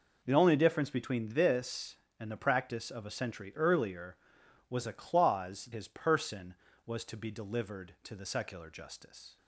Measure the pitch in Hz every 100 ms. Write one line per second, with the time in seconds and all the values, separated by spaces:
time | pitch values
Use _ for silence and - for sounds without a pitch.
0 | _ _ - 143 180 147 160 160 139 127
1 | - 123 110 120 175 127 127 - - -
2 | _ _ 110 110 - 131 127 117 - 120
3 | 104 - 123 - 98 143 165 175 107 87
4 | 90 - _ _ _ _ _ 123 113 -
5 | - 175 165 98 92 98 - 117 95 -
6 | 160 156 - 101 90 - _ _ - 117
7 | - 110 110 104 101 117 110 101 90 -
8 | - 101 98 127 113 92 82 - 82 -
9 | - - - _